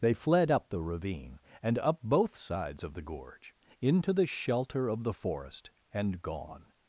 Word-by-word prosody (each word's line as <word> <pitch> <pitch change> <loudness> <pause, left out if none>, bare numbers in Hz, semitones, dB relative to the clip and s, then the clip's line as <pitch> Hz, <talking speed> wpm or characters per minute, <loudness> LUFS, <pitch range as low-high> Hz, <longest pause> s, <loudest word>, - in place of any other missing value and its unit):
They 115 0 +6
fled 165 +6 +4
up 145 - +3
the 85 - -3
ravine, 85 -2 -6 0.2
and 115 +2 +2
up 160 +2 +2
both 110 - +4
sides - - -6
of - - -8
the - - -9
gorge, - - -13 0.3
into 175 +9 +4
the 190 -1 +5
shelter 130 -2 -1
of 110 +1 -2
the 115 -3 -1
forest, 70 -5 -6 0.2
and 100 -4 -1
gone. - - -8
115 Hz, 175 wpm, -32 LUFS, 95-155 Hz, 0.3 s, They